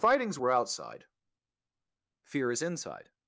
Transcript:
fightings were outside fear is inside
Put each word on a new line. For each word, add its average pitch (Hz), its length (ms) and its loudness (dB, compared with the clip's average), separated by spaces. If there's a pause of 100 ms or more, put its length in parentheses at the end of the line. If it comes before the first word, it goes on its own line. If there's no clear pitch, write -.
fightings 226 380 4
were 127 120 2
outside 113 580 -2 (1160)
fear 127 300 -2
is 123 80 -2
inside 165 500 -8 (160)